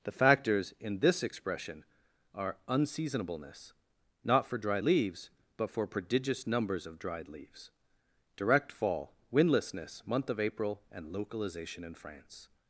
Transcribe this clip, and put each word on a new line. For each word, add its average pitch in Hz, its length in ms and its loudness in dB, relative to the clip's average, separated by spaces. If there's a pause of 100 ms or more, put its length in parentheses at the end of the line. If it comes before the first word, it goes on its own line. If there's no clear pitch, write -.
The 104 80 -6
factors 127 680 6
in 101 200 -4
this 165 220 4
expression 82 640 -6 (500)
are 95 240 -4 (100)
unseasonableness, 117 1040 -2 (500)
not 123 220 4
for 123 120 -4
dried 101 260 0
leaves, 113 500 2 (260)
but 110 140 -2
for 107 160 -2
prodigious 120 600 -2
numbers 98 400 -2
of 80 120 -12
dried 85 300 -8
leaves; - 420 -16 (680)
direct 123 340 2
fall, 82 440 -2 (160)
windlessness, 120 760 2
month 127 240 -2
of 110 80 -2
April, 107 440 -2 (100)
and 82 200 -12
localization 95 720 -6
in 82 120 -12
France. - 580 -16 (200)